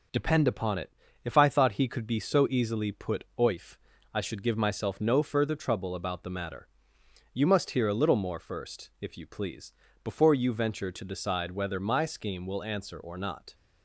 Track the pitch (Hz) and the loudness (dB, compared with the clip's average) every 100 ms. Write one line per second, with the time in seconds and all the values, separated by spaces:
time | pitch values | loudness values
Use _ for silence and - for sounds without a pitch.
0 | _ - - 160 139 - 113 95 73 _ | _ -4 2 4 4 2 -2 -2 -6 _
1 | _ _ 120 151 143 147 131 104 131 - | _ _ 2 6 6 6 4 2 -2 -2
2 | 113 113 - 143 139 127 110 110 104 - | -2 -4 2 2 4 2 0 0 -2 -4
3 | - 101 - - 120 90 - - _ _ | -4 -4 -6 0 0 0 -10 -20 _ _
4 | _ 110 - 104 117 107 104 104 101 - | _ -6 -4 -2 -2 0 0 0 -4 -2
5 | 107 135 156 143 147 151 - 110 92 90 | 0 2 2 0 0 -2 -2 -2 -2 -4
6 | 92 90 92 90 87 62 - _ _ _ | -4 -6 -6 -6 -6 -10 -18 _ _ _
7 | _ - _ 123 151 190 - 131 107 107 | _ -20 _ 0 4 4 2 0 2 2
8 | 160 120 92 82 - 87 - - - _ | 4 4 2 -6 -8 -10 -8 -14 -18 _
9 | 101 - 78 - 98 62 - _ _ _ | -12 -10 -14 -6 -6 -6 -18 _ _ _
10 | - - 156 139 123 113 110 107 95 - | -10 4 6 6 2 0 -2 -2 -6 -6
11 | 95 98 104 90 87 92 98 95 98 131 | -10 -6 -4 -2 -4 -4 -2 -2 0 0
12 | 156 - 107 92 92 98 104 104 - 82 | -2 -4 -6 -6 -4 -6 -4 -6 -6 -12
13 | 85 90 98 78 - _ _ _ | -10 -6 -6 -8 -16 _ _ _